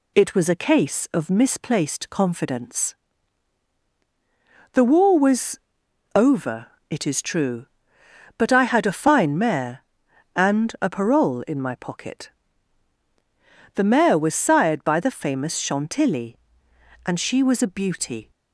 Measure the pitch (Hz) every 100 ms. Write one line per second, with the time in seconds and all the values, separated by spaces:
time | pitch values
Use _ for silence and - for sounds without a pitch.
0 | _ - 202 196 165 175 - 311 147 -
1 | - - 156 190 262 - - 226 147 -
2 | - - 190 170 156 123 120 - - _
3 | _ _ _ _ _ _ _ _ _ _
4 | _ _ _ _ _ _ _ - 240 320
5 | 392 339 269 247 - - _ _ _ _
6 | _ 202 262 233 135 113 117 _ _ 156
7 | 151 135 - 175 135 120 127 _ _ _
8 | _ - - - 226 254 247 240 202 -
9 | 285 294 156 147 240 156 123 123 _ _
10 | _ _ _ - 190 214 226 - 190 -
11 | 196 294 202 123 131 143 131 120 - -
12 | - - - _ _ _ _ _ _ _
13 | _ _ _ _ _ _ - - 202 254
14 | 339 170 156 - - 311 175 151 - 156
15 | 262 - 147 135 147 - - 143 151 -
16 | 302 139 117 _ _ _ _ _ _ -
17 | - 175 - 254 262 247 214 190 190 170
18 | - 113 107 _ _